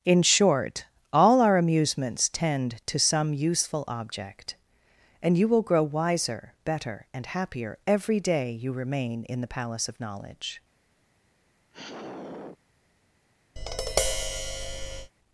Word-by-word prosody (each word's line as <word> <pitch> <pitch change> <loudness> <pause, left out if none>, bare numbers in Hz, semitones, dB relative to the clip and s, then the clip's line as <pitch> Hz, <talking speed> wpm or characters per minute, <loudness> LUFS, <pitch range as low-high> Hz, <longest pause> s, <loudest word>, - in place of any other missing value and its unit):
In 180 0 +6
short, 190 +3 +4 0.3
all 255 0 +8
our 205 -5 +6
amusements 155 -7 +2
tend 130 -8 -3
to - - -2
some 150 +1 +3
useful 155 0 0
object; 110 -4 -9 0.6
and 170 +1 +3
you 205 +5 +4
will 230 0 +4
grow 170 -6 +3
wiser, 165 +3 -2
better, 150 -10 -6
and 130 -2 -10
happier 140 - -6
every 205 +2 +1
day 160 -10 -1
you 120 +3 -7
remain 125 -3 -5
in 125 +1 -6
the 120 -4 -9
Palace 115 -3 -4
of - - -15
Knowledge." 105 -4 -10
150 Hz, 105 wpm, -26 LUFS, 120-175 Hz, 0.6 s, all